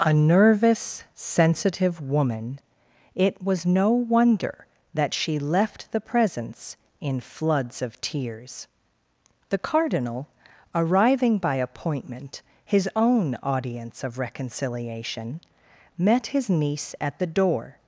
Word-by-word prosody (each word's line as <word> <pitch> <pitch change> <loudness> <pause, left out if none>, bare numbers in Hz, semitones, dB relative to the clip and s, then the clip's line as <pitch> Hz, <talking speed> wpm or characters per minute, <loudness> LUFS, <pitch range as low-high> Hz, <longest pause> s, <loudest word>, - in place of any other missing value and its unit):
A 155 - +4
nervous, 210 +9 +5
sensitive 175 +1 +1
woman, 135 -3 -2 0.5
it 190 +1 +2
was 185 -2 -1
no 190 +4 +4
wonder 235 -2 +2 0.3
that 150 -2 0
she 155 -2 0
left 180 +9 -1
the 220 - 0
presence 215 - -2 0.2
in 135 -3 -3
floods 135 -2 -3
of 120 -3 -7
tears. 125 -4 -6 0.9
The 195 - +1
Cardinal, 145 - -1 0.5
arriving 215 +8 +4
by 170 -8 -1
appointment 130 0 -6 0.2
his 200 -2 +2
own 220 - +3
audience 125 -4 -5
of 130 -2 -6
reconciliation, 120 0 -6 0.6
met 225 +6 +3
his 270 -5 -2
niece 150 -4 -1
at 145 +4 -5
the 180 - 0
door. 165 -7 0
160 Hz, 110 wpm, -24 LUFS, 130-200 Hz, 0.9 s, nervous